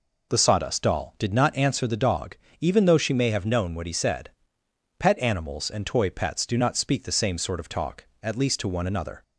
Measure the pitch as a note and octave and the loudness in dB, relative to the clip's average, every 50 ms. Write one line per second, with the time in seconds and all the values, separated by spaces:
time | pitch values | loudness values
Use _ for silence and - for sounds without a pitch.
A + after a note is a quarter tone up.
0 | _ _ _ _ _ _ C3+ A#2 - - G#2 F2 D2 C2+ - - - A2+ E2+ D2+ | _ _ _ _ _ _ 0 2 4 4 4 4 2 -4 -6 -2 0 0 0 0
1 | C#2 - _ _ A2+ G2 G2+ B2 C3+ D3+ - C3+ C#3 C#3 B2+ - C3+ A2+ A#2 G#2+ | -4 -8 _ _ -4 0 2 2 2 2 2 0 0 0 0 -2 -2 -2 -2 0
2 | C3+ B2 F#2+ D2 - - - _ _ _ _ _ D3 E3+ F#3 A3 G3+ F3 E3 D3+ | 2 0 0 0 -4 -10 -14 _ _ _ _ _ -2 2 4 6 6 6 6 6
3 | - - C#3 B2 B2 A#2 G#2+ G2+ F2 A2 A#2+ A#2+ G2 F2 E2 E2 E2+ F2 E2 - | 4 2 2 2 2 2 2 0 0 2 0 0 0 -2 -4 -6 -6 -4 -4 -2
4 | - A#2+ D#2+ B1 - - _ _ _ _ _ _ _ _ _ _ _ _ _ _ | -2 -2 -2 -2 -8 -16 _ _ _ _ _ _ _ _ _ _ _ _ _ _
5 | - F#3 G#3 - B2+ A#2 G#2 F2 D#2+ C#2+ C#2 D2+ - - - G#2+ G2+ - - B2+ | 2 2 2 2 0 0 0 0 -2 -6 -8 -6 -8 -6 -6 -6 -6 0 2 2
6 | G#2 F2+ - - G2+ D#2+ - - - - A#2+ A#2+ A#2 A#2+ - - - - D3 - | 2 2 0 -2 -4 -4 -2 -6 -4 -2 0 0 0 0 0 -4 -2 -2 -2 -2
7 | - F2+ F2 - A#2 G2+ F2 E2+ - - F#2 E2 D#2+ - - F#2+ D#2+ B1+ - - | -2 -4 -2 -2 0 0 -2 -2 -4 -4 -4 -6 -8 -6 -4 -4 -4 -4 -8 -12
8 | - _ _ _ - A2 G#2+ A#2 C#3 C3+ - - - G2+ F2+ F2 F2 F#2 G2+ F#2 | -20 _ _ _ -8 -6 -2 -2 0 -2 -2 -2 -2 -4 -2 -2 -2 0 -2 -2
9 | D#2+ - G#1 - _ _ _ | -4 -4 -10 -12 _ _ _